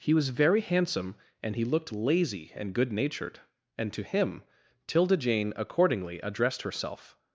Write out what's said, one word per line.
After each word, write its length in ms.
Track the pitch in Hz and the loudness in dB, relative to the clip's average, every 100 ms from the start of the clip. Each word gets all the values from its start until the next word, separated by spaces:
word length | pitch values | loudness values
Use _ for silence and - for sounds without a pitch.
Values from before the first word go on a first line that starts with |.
He 140 | - | 4
was 140 | 156 135 | 2 2
very 320 | 127 151 208 | 4 4 4
handsome, 520 | 208 180 180 98 92 - _ _ | 2 0 2 -2 -6 -10 _ _
and 140 | 110 120 | -4 -2
he 100 | 117 | 0
looked 280 | 156 160 | 0 -2
lazy 600 | 104 117 180 156 98 78 | -2 2 2 2 -4 -10
and 180 | - 104 | -8 -4
good 200 | 98 123 | 0 0
natured, 480 | 107 147 - - - _ _ _ - | 0 -2 -4 -10 -10 _ _ _ -6
and 160 | 110 | -6
to 100 | 104 | -6
him 400 | 98 196 143 82 _ _ _ _ - | -4 0 0 -4 _ _ _ _ -2
'Tilda 300 | 165 180 185 | 0 2 2
Jane 340 | 123 110 104 - | 2 2 0 -4
accordingly 640 | 107 - 180 110 90 87 | -4 2 2 2 -4 -6
addressed 420 | 101 101 123 - | -8 0 0 0
herself. 560 | 95 - - - - _ _ | -8 -6 -8 -10 -16 _ _